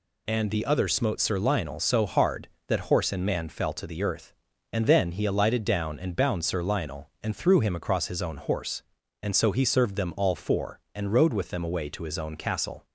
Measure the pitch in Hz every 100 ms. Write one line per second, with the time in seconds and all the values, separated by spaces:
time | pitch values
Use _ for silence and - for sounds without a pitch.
0 | _ _ - 110 107 107 127 147 95 -
1 | 110 107 - 98 110 139 80 73 - 117
2 | 101 - 95 - - _ _ 101 - 131
3 | - 95 92 90 82 - 85 78 85 82
4 | 98 80 - _ _ _ _ 113 113 156
5 | 87 90 104 101 107 120 107 92 80 73
6 | 90 87 139 95 - 92 87 101 76 71
7 | 71 _ 110 104 175 185 107 90 - 92
8 | - 87 87 69 - 143 - - _ _
9 | _ _ 107 - 113 98 127 - 117 98
10 | 90 87 98 87 - 98 67 - _ 104
11 | 101 117 160 110 90 90 85 87 73 -
12 | 80 85 78 78 110 92 - 65 _